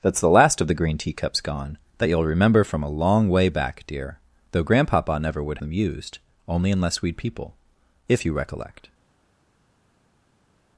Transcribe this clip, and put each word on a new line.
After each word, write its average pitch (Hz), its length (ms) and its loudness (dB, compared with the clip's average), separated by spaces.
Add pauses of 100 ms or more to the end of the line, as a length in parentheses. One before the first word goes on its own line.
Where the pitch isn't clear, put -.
That's 95 200 0
the 87 80 4
last 127 320 6
of 85 60 0
the 87 60 0
green 80 240 -2
teacups - 440 -6
gone, 71 360 -10 (200)
that 80 120 -2
you'll 82 160 2
remember 101 380 4
from 78 200 -2
a 73 60 -6
long 92 400 2
way 92 200 4
back, 71 380 -4
dear, 69 320 -10 (320)
though 85 120 0
Grandpapa 82 560 2
never 76 240 -4
would 73 160 -6
them 76 140 -8
used, 87 460 -4 (280)
only 87 240 0
unless 90 320 -2
we'd 85 140 -4
people, - 380 -10 (540)
if - 160 2
you 82 80 0
recollect." - 560 -8 (1900)